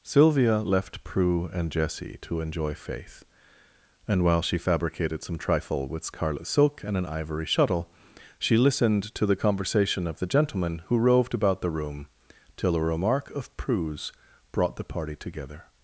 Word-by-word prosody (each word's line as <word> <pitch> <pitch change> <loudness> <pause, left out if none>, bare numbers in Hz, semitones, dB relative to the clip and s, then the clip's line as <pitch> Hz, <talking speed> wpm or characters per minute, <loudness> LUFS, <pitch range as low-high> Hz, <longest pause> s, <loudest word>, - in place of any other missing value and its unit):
Sylvia 140 -8 +5
left 95 -3 -1
Prue 90 -2 +1
and 85 -1 -4
Jessie 80 0 -3
to 85 -1 -4
enjoy 80 -1 -3
Faith, - - -11 0.8
and 95 -4 +2
while 85 -1 +4
she 85 +1 0
fabricated 80 -2 -1
some 85 -2 -6
trifle 70 -2 -1
with 80 - -6
scarlet 80 -2 -4
silk 145 0 +3
and 105 -1 -3
an 90 -1 -1
ivory 80 0 -5
shuttle, 85 +1 +2 0.5
she 115 - +3
listened 115 -5 +3
to 105 - 0
the 100 -1 +3
conversation 100 -2 +1
of 80 - -7
the 95 - -1
gentlemen 90 - 0
who 120 - +2
roved 125 +1 +4
about 100 -4 +2
the 90 - -1
room 75 -2 -6 0.5
till 85 -3 +1
a - - 0
remark 95 - 0
of 140 -3 -8
Prue's 80 - -3 0.4
brought - - 0
the - - -6
party 75 -2 -6
together. 75 +2 -11
90 Hz, 165 wpm, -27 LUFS, 80-105 Hz, 0.8 s, Sylvia